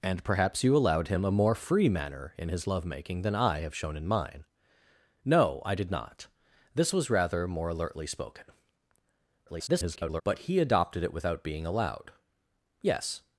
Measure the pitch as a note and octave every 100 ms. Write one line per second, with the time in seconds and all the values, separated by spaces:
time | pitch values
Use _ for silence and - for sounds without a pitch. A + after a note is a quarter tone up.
0 | F#2 F2+ - G2+ F#2+ - C3 C#3+ A2 D#2+
1 | E2+ F#2+ G2 G2+ G#2 A2+ - F#3+ E3+ E2
2 | C#2+ C#2 C2+ - E2 F2 G2 F#2 E2+ C#2
3 | - F2+ G#2 G2+ A#2 D#2 D#2 - D#2 D2+
4 | E2 G#2+ C#2+ - - _ _ _ _ _
5 | _ _ C3 E3 F#2+ C#2 - G2 F#2 D#2+
6 | - - - _ _ _ _ - E3 F#3+
7 | - G#2 F2 F2 F2 E2+ E2 E2 E2+ D#2+
8 | D2+ - - - - _ _ _ _ _
9 | _ _ _ _ _ E2+ - C3+ F2 -
10 | E2 D#2+ - - - F#3 D3 G#2 F2+ -
11 | E2+ D#2 F2 E2 D#2+ D#2 E2 G#2 F2+ G1+
12 | - _ _ _ _ _ _ _ G3 -
13 | - - _